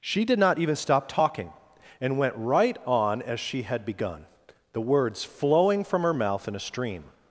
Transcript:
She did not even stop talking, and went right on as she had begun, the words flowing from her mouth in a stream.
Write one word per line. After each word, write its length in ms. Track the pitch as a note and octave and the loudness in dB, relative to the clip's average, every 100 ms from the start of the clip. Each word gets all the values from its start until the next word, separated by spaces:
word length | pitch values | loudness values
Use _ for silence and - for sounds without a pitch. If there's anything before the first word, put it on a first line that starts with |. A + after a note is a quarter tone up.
She 240 | - - | -2 -2
did 140 | A3 A#3 | 2 4
not 180 | F#3+ D#3 | 4 4
even 180 | E3 | 0
stop 320 | D3 - C3+ - | 0 2 2 2
talking, 460 | - D#3 - F2 - _ _ - - | 0 0 0 -12 -14 _ _ -20 -6
and 160 | C3 C3+ | -2 0
went 160 | C3+ | 0
right 420 | A2+ A2+ D3 A#3+ - | -2 0 2 2 -2
on 360 | B2 A#2+ G#2 A2 | 0 2 2 -2
as 180 | B2 A#2 | -4 -6
she 220 | - C3+ | -6 -6
had 240 | A#2 A#2+ | -4 -6
begun, 400 | A2 G2+ G#2 D#2 - _ - _ _ | -6 -4 -6 -6 -16 _ -20 _ _
the 80 | A2+ | -6
words 420 | A2+ C#3+ B2 G#2 | 0 2 2 -4
flowing 600 | - - C#3+ D#3 F#3+ G3+ | -14 -4 2 4 4 2
from 180 | G3 F3+ | 0 0
her 120 | E3+ | 0
mouth 340 | D3+ G#2 G2 - | 0 0 -2 -4
in 80 | |
a 40 | G2+ | -8
stream. 520 | - - B2 F2+ C#2+ _ _ | -8 -6 -6 -6 -14 _ _